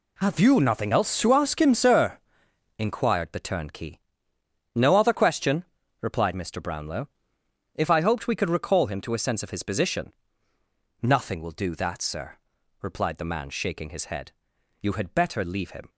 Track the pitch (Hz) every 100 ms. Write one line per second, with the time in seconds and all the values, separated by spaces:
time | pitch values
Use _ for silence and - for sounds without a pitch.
0 | _ _ 190 - 226 262 131 107 104 127
1 | 214 - 220 269 285 - 311 233 247 208
2 | 110 - _ _ _ _ _ - 107 -
3 | 123 92 82 90 - 92 78 - 80 -
4 | _ _ _ _ _ _ _ 117 127 190
5 | 214 - 190 - - 156 - _ _ _
6 | - - 101 90 85 92 85 76 76 87
7 | 147 _ _ _ _ _ _ - 156 160
8 | 180 240 - 226 175 170 - 190 117 98
9 | - 113 - 110 - 95 - 101 180 -
10 | - _ _ _ _ _ _ _ _ _
11 | 117 135 - 90 82 82 95 80 90 87
12 | - 80 67 - _ _ _ _ 98 -
13 | 92 80 82 82 69 - 92 82 78 80
14 | - 78 - _ _ _ _ _ 101 98
15 | 92 - 175 - 87 98 87 - -